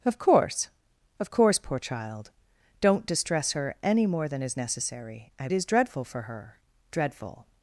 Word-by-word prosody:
"Of 245 Hz, -3 st, 0 dB
course, 370 Hz, -, +4 dB, 0.5 s
of -, -, -5 dB
course, 220 Hz, -5 st, +5 dB
poor 135 Hz, -, -6 dB
child! 110 Hz, -4 st, -9 dB, 0.5 s
Don't 200 Hz, 0 st, +4 dB
distress 160 Hz, -3 st, 0 dB
her 140 Hz, -2 st, -4 dB
any 215 Hz, +3 st, +3 dB
more 165 Hz, -5 st, -1 dB
than 140 Hz, -2 st, -6 dB
is 130 Hz, -1 st, -5 dB
necessary, 120 Hz, -2 st, -5 dB
I 135 Hz, -, -8 dB
is 190 Hz, -1 st, +1 dB
dreadful 220 Hz, -, +1 dB
for 125 Hz, 0 st, -9 dB
her, 110 Hz, -2 st, -14 dB, 0.3 s
dreadful!" -, -, -5 dB
140 Hz, 155 wpm, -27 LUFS, 120-195 Hz, 0.5 s, course